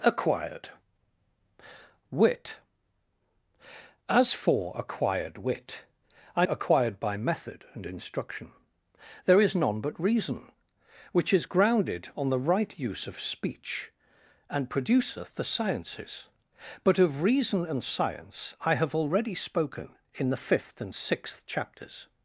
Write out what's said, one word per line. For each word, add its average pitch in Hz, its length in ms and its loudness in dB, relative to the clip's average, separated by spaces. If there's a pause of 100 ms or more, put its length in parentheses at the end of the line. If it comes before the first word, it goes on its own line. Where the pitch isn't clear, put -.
Acquired 82 640 0 (1400)
Wit - 480 2 (1500)
As 240 240 4
for 101 420 0
Acquired 95 640 -2
Wit, - 480 -6 (500)
(I 180 140 4
acquired 127 500 2
by 104 160 -2
method 117 480 -6 (100)
and 98 120 -10
instruction,) - 680 -8 (720)
there 185 160 6
is 208 160 2
none 117 240 2
but 143 180 -6
Reason; 175 540 -2 (640)
which 175 200 2
is 165 120 2
grounded 180 760 2
on 139 140 0
the 131 80 2
right 175 400 0
use 107 280 -4
of - 140 -10
Speech; - 720 -6 (560)
and 139 220 -2
produceth 143 640 0
the - 100 -4
Sciences. - 840 -4 (540)
But 190 140 6
of 151 240 4
Reason 202 460 2
and 143 160 -2
Science, - 800 -4
I 165 160 2
have 151 180 0
already 170 400 0
spoken - 600 -4 (200)
in 131 160 0
the 135 100 -2
fifth - 400 0
and 98 140 -6
sixth - 500 -4
Chapters. - 600 -8 (180)